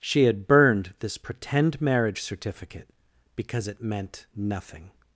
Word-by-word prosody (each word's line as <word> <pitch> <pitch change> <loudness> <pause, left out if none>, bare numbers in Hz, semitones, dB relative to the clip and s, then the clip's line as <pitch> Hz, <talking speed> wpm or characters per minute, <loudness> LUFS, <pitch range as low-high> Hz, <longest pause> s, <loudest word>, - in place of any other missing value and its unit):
She 145 - +3
had 100 -6 +2
burned 110 -10 +6
this - - -7
pretend 145 +1 -1
marriage 120 -8 +1
certificate - - -10 0.5
because 120 -4 -5
it 105 +2 -11
meant 100 -3 -7
nothing. 95 -4 -8
110 Hz, 130 wpm, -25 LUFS, 100-135 Hz, 0.5 s, burned